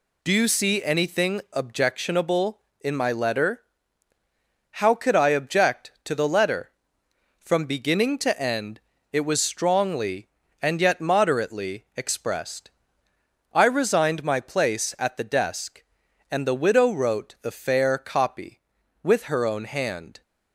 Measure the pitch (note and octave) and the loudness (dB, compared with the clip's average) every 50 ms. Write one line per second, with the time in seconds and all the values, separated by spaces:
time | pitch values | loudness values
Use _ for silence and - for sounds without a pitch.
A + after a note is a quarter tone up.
0 | _ _ _ _ _ E3+ F#3+ G#3+ A#3 A3 - - G3+ G3 G3+ G3+ - D3+ D3+ E3+ | _ _ _ _ _ 0 2 2 2 2 0 0 0 0 0 0 0 0 0 0
1 | F3 F3 - F3 F3 F#3 G3 G3+ - _ - C3+ C3 A#2+ - - C3+ B2 - - | 0 0 0 -2 0 0 -2 -6 -8 _ -6 -6 -6 -6 -2 0 0 0 0 -4
2 | - - F3 F3 F3 E3+ F3+ F3+ F#3 G#3+ A3 _ _ _ _ _ - C#3+ D3 C#3 | -6 -2 -2 -2 0 0 0 0 0 -2 -4 _ _ _ _ _ -6 -4 -4 -2
3 | B2 B2 A#2+ A#2 A#2 A2+ A2+ C3 D3+ F3+ A#3 - _ _ _ _ _ _ _ _ | -2 -2 -2 0 -2 0 0 0 0 -2 -2 -6 _ _ _ _ _ _ _ _
4 | _ _ _ _ _ _ _ _ _ _ _ _ _ _ - - G#3 A3 A#3 A#3 | _ _ _ _ _ _ _ _ _ _ _ _ _ _ -6 2 2 2 2 4
5 | - B3+ G#3+ E3+ C#3+ D3 D3 C#3+ C#3 - - G3 F#3+ C#3+ B2 - _ - _ _ | 0 2 4 4 4 4 2 0 -2 0 2 4 4 4 2 -4 _ -20 _ _
6 | _ - D#3 C#3 D3+ D3 D#3 G3+ A3 E3+ A#2 F2 - _ _ _ _ _ _ _ | _ -6 -2 -2 0 2 2 2 2 2 0 -6 -6 _ _ _ _ _ _ _
7 | _ _ _ _ _ _ _ _ _ - F3 E3 D#3 C3+ C#3 C#3 A#2 C#3 E3 G3 | _ _ _ _ _ _ _ _ _ -2 0 0 0 -4 -6 -4 0 0 2 2
8 | A3+ C4 C#4+ C4+ - C4 G#3 - C#3 B2 A#2 A2 G#2 G#2 A2 - _ _ _ _ | 2 0 -2 -2 -2 -2 -2 0 -2 -2 -2 -2 -6 -10 -14 -16 _ _ _ _
9 | _ _ - D3+ D3 D3+ D#3 D3 - - - - E3+ F3 F3+ G3 G3+ F#3+ F3 B2+ | _ _ -4 -2 0 0 0 0 -2 -4 -4 -2 0 2 2 2 2 0 -2 -4
10 | A2 G2 F#2 G2 G#2+ _ _ _ _ _ _ _ - D3+ E3 E3 F3+ F3+ F3 - | -4 -4 -6 -8 -12 _ _ _ _ _ _ _ -2 -2 0 2 2 2 2 0
11 | D#3+ E3 F3+ G3+ G#3+ F3 C#3+ A#2+ A2 - A2 G#2 G2 F#2+ F#2+ A2 _ _ _ - | 0 2 4 4 4 4 2 0 0 -4 -6 -6 -6 -6 -8 -10 _ _ _ -10
12 | - - - - _ A#2 F#2+ E2 E2+ - - - _ - _ _ _ _ _ _ | -6 -6 -8 -4 _ -4 -4 -4 -6 -8 -12 -14 _ -20 _ _ _ _ _ _
13 | _ _ _ _ _ _ _ _ _ _ - E3 G3+ B3 B3+ C#4+ C4+ G3+ G3+ E3+ | _ _ _ _ _ _ _ _ _ _ 4 4 4 4 4 2 0 2 2 2
14 | D#3 D#3 D#3+ D#3 C#3+ D#3 C#3 B2+ - - - F#3+ E3 B2 G#2+ A2 - - - - | 2 2 0 -2 -2 -2 -2 -2 -4 -4 -2 0 0 0 0 -2 -6 -8 -6 -4
15 | C3 B2 - - A#2 G#2 - C3 A#2 F2 - - - - _ - _ _ _ _ | -6 -4 -4 -6 -6 0 0 0 0 0 -4 -10 -12 -12 _ -20 _ _ _ _
16 | _ _ _ _ _ _ D3 C#3 C#3 C3 B2+ C3 D3 F#3+ G#3+ B3+ B3 B3 G#3 C#3+ | _ _ _ _ _ _ -6 -4 -2 -2 -2 2 2 4 4 4 4 4 2 0
17 | B2+ A#2 A2 G#2+ - _ - _ - A#2 - - - - C3 C3 C3+ C3+ C3 B2+ | 0 0 0 -2 -4 _ -20 _ -10 -10 -10 -6 -2 0 0 2 2 0 0 -2
18 | _ - - C#3+ C3 B2 _ - F#2 F2+ - _ _ _ _ _ _ _ _ _ | _ -4 0 0 0 0 _ -12 -16 -16 -18 _ _ _ _ _ _ _ _ _
19 | - D#3+ A3+ A#3 - - D3+ B2+ A#2+ A2+ G#2+ G#2+ G#2+ - - C#3+ C3 A2+ F#2+ E2+ | 0 0 0 0 0 -4 -2 0 0 0 -2 -4 -8 -8 -6 -6 -4 -4 -6 -8
20 | E2 D#2 - - _ _ _ _ _ _ | -12 -16 -20 -20 _ _ _ _ _ _